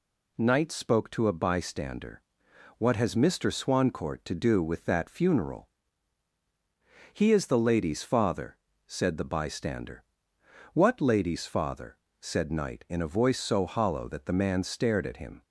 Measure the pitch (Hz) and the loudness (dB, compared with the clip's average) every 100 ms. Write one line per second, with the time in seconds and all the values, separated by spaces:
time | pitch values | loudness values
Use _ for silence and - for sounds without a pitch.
0 | _ _ _ - 117 135 165 - - 113 | _ _ _ -2 2 2 0 -6 0 0
1 | - - 110 82 92 90 - - 69 62 | 0 -2 -2 0 0 0 -2 -8 -6 -8
2 | 58 - _ _ _ - - _ 117 110 | -12 -16 _ _ _ -20 -20 _ 0 2
3 | 113 104 156 - 110 - - 131 131 - | 0 4 2 2 -4 -2 0 2 2 0
4 | 78 67 - 87 120 104 80 82 - 87 | -6 -6 -6 0 2 4 2 -2 0 -2
5 | - - 180 143 71 60 - _ _ _ | -2 -2 2 2 0 -8 -16 _ _ _
6 | _ _ _ _ _ _ _ _ _ - | _ _ _ _ _ _ _ _ _ -20
7 | - - 214 208 - 120 117 113 90 76 | -20 2 4 4 4 2 4 4 2 -4
8 | - 120 101 76 60 _ _ _ _ - | 0 2 2 0 -8 _ _ _ _ -2
9 | 92 80 71 80 76 - 80 62 60 60 | -2 -2 -4 -4 -6 -6 -8 -8 -10 -16
10 | _ _ _ _ _ - - 151 202 - | _ _ _ _ _ -20 -6 2 2 4
11 | 139 107 87 80 - 101 73 64 57 _ | 2 2 0 -4 -4 -4 -4 -8 -14 _
12 | _ _ - - 76 78 69 60 - 85 | _ _ -6 -4 -2 -4 -4 -10 -8 -4
13 | 80 95 127 127 - 104 87 - 104 71 | -2 0 0 0 -2 -2 0 0 -2 -2
14 | 60 76 - 92 98 92 90 - 120 104 | -6 -8 -2 0 2 0 -2 -2 0 0
15 | 76 - 64 - _ | -2 -10 -14 -14 _